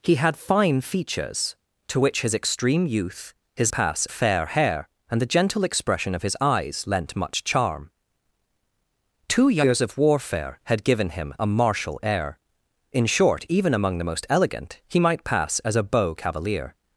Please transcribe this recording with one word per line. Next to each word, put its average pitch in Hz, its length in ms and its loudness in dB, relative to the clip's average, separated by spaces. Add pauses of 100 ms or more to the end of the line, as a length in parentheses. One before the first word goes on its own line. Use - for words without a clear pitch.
He 170 120 4
had 156 220 0
fine 190 440 2
features, - 720 -4 (320)
to - 120 -2
which 135 240 2
his 113 140 0
extreme 147 520 0
youth, 104 480 -4 (220)
his 113 160 0
pass 85 360 -2
fair 92 400 0
hair, 95 420 0 (220)
and 117 100 0
the 123 140 -2
gentle 190 300 2
expression 95 500 -2
of 87 80 -4
his 98 180 -2
eyes 104 460 -2
lent 92 300 -2
much - 280 -4
charm. 85 460 -2 (1400)
Two 269 220 4
years 143 320 4
of 113 160 -2
warfare 135 680 0
had 110 180 0
given 107 260 2
him 76 300 -6
a 107 60 0
martial 104 580 0
air; 87 340 -2 (540)
in 120 140 2
short, 107 440 2
even 180 240 2
among 95 240 0
the 85 100 -2
most 82 220 -6
elegant, 135 580 0
he 175 120 2
might 170 240 2
pass 85 360 -2
as 107 160 -2
a 110 80 2
beau 101 300 0
cavalier. 82 640 -6 (200)